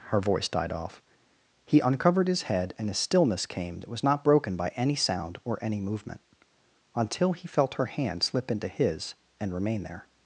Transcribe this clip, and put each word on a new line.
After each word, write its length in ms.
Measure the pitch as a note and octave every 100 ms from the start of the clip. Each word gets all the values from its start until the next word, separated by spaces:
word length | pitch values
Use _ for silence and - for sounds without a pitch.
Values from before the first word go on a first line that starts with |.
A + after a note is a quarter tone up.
| -
Her 120 | G#2+
voice 280 | G2+ F#2 -
died 240 | F2+ E2
off. 300 | E2 E2+ - _ _ _ _ _ _
He 140 | - D3+
uncovered 480 | B2+ C3 F3 F#3 F#3
his 160 | F3+
head, 300 | - F#2 F#2 -
and 120 | G#2+
a 40 |
stillness 520 | G2 - F#3 D3 F#2
came 340 | - - F2 F2
that 100 | F#2+
was 140 | A#2
not 200 | C#3 C#3+
broken 320 | D3 D3 G#2+
by 160 | F2+ F2
any 200 | - C3
sound 420 | C#3+ - F2+ E2+ F2+
or 120 | A#2+ A2+
any 180 | A2+ G#2
movement, 420 | G2 G#2+ - - _ _ _ _ _ _ _
until 360 | A#2+ A2 - F#3
he 160 | F3 F3
felt 280 | - C3+
her 100 | -
hand 380 | B2+ - - F2
slip 280 | - C3 -
into 160 | G#2+ G2
his 480 | - A#2 E2 - - _ _
and 140 | G2+
remain 300 | F2+ G2+ A2+
there. 240 | D#2+ E2+ - _